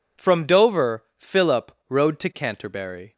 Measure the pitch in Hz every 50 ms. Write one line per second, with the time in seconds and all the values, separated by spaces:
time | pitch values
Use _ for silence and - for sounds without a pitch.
0 | _ _ _ _ - 185 180 170 156 139 175 196 220 240 202 165 131 120 113 113
1 | _ _ _ _ - - - 190 185 160 131 113 - - _ _ _ _ 131 135
2 | 147 156 156 _ - 180 _ - 151 120 104 _ - 104 92 101 95 92 90 87
3 | 92 104 _